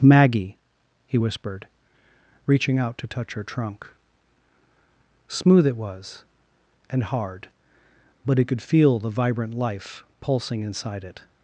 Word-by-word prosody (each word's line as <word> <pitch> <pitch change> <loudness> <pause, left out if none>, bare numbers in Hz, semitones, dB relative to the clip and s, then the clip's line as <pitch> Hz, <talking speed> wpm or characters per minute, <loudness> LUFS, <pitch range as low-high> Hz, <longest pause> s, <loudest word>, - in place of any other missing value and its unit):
"Maggie," 135 -8 +7 0.5
he - - 0
whispered, 105 -4 -3 0.8
reaching 140 -1 +3
out 125 -2 -2
to 125 - -9
touch 120 0 -7
her 105 - -7
trunk 105 -2 -8 1.4
smooth 180 -3 +6
it 125 -4 -1
was, 100 -3 -11 0.7
and 130 -2 -1
hard, 105 -7 -6 0.8
but 135 -1 +2
he 130 - +6
could 125 -3 -3
feel 150 -5 +5
the 115 +1 -5
vibrant 120 0 -2
life 120 -6 -6
pulsing 120 -4 -2
inside 100 -1 -7
it. 90 - -16
120 Hz, 125 wpm, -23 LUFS, 105-130 Hz, 1.4 s, Maggie